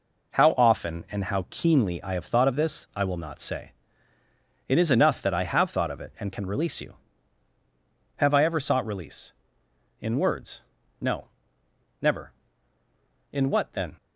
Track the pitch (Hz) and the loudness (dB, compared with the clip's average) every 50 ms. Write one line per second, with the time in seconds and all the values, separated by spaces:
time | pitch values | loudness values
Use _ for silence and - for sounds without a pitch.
0 | _ _ _ _ _ _ - - 139 160 - - 123 117 110 - - 85 82 85 | _ _ _ _ _ _ 2 4 4 4 6 6 6 6 6 4 0 -6 -6 -6
1 | - - - 104 92 - 101 98 90 _ - - - 165 165 139 110 92 87 82 | -8 -6 -4 -4 -2 -2 -2 -4 -4 _ -10 -2 2 4 4 4 4 2 -2 -4
2 | 78 95 95 90 - - - 120 131 135 131 139 156 156 - - - _ _ 101 | -4 -4 -4 -4 -4 0 2 2 2 2 2 0 -2 -2 -4 -8 -12 _ _ -2
3 | 101 95 90 85 82 76 71 - - - 90 73 - 58 _ _ _ _ _ _ | -2 -2 -2 -4 -6 -8 -8 -10 -6 -6 -6 -8 -8 -14 _ _ _ _ _ _
4 | _ _ _ _ _ _ _ _ _ _ _ _ _ - 131 156 180 151 131 113 | _ _ _ _ _ _ _ _ _ _ _ _ _ 0 2 2 4 4 4 4
5 | 143 156 - - - 98 90 87 92 87 - 151 185 175 - 95 85 78 71 - | 4 4 2 0 -2 -2 0 0 -2 0 0 0 0 0 0 -2 -2 -2 -4 -10
6 | 71 - - - 101 101 - - 98 92 101 123 170 156 - - - - - - | -12 -14 -12 -8 -8 -8 -6 -6 -6 -4 -2 -2 -2 -2 -4 -6 -6 -10 -14 -20
7 | _ _ _ _ _ _ _ _ _ _ _ _ _ _ _ _ _ _ _ _ | _ _ _ _ _ _ _ _ _ _ _ _ _ _ _ _ _ _ _ _
8 | _ _ _ - 147 143 147 143 151 165 165 156 - - 135 127 104 110 104 95 | _ _ _ 0 0 4 4 4 4 2 2 -2 0 0 0 0 0 -2 -6 -6
9 | 85 - - - - - _ _ _ _ _ _ _ _ _ _ _ _ _ _ | -8 -8 -10 -10 -10 -12 _ _ _ _ _ _ _ _ _ _ _ _ _ _
10 | - 113 113 135 180 180 92 69 - - - - _ _ _ _ _ _ _ _ | -4 -2 -2 0 0 0 -2 -4 -6 -10 -12 -12 _ _ _ _ _ _ _ _
11 | 120 127 104 76 - _ _ _ _ _ _ _ _ _ _ _ _ _ _ _ | -4 -4 -4 -4 -8 _ _ _ _ _ _ _ _ _ _ _ _ _ _ _
12 | 143 151 117 82 76 71 _ _ _ _ _ _ _ _ _ _ _ _ _ _ | -2 -2 -2 -2 -10 -14 _ _ _ _ _ _ _ _ _ _ _ _ _ _
13 | _ _ _ _ _ _ - 139 135 135 175 220 165 _ - 104 92 78 78 _ | _ _ _ _ _ _ -2 -2 0 2 2 0 -2 _ -4 -6 -6 -6 -8 _
14 | _ _ _ | _ _ _